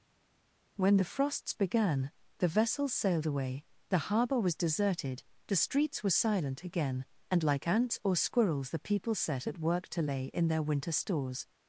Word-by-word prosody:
When 195 +1 +5
the 190 - +3
frosts 280 +9 -1
began, 180 - 0 0.3
the 180 - +2
vessels 230 - +1
sailed 170 -6 +1
away, 140 -2 -3 0.2
the 185 +1 0
harbor 245 +4 +2
was 185 -6 +1
deserted, 165 -5 -1 0.2
the 200 - 0
streets 280 - +2
were 195 -4 +5
silent 175 - -1
again, 140 -7 -3 0.2
and 175 -3 +2
like 145 0 0
ants 230 +7 +2
or 190 -2 +2
squirrels 165 - +2
the 160 +1 -6
people 210 +2 -1
set 135 -9 0
at - - -4
work 170 +2 -1
to 170 - -2
lay 135 -3 -3
in 170 -1 +1
their 160 -1 0
winter 150 +1 -2
stores. 140 -6 -1
170 Hz, 170 wpm, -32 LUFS, 145-205 Hz, 0.3 s, When